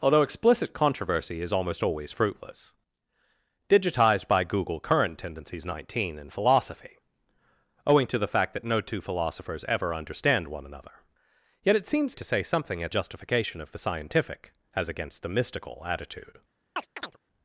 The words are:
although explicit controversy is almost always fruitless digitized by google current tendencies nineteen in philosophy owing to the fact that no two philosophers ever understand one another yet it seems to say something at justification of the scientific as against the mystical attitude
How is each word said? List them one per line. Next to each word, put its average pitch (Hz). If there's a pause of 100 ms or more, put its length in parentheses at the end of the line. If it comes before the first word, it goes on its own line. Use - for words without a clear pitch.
although 151
explicit 226
controversy 87
is 87
almost 92
always 78
fruitless - (920)
digitized 123
by 92
google 85
current 117
tendencies 82
nineteen 82
in 73
philosophy - (880)
owing 143
to 120
the 104
fact 95
that -
no 117
two 101
philosophers 85
ever 90
understand 85
one 71
another - (580)
yet 208
it 196
seems 294
to -
say 101
something 95
at 85
justification 104
of 76
the -
scientific - (220)
as 87
against 78
the 85
mystical 90
attitude - (1080)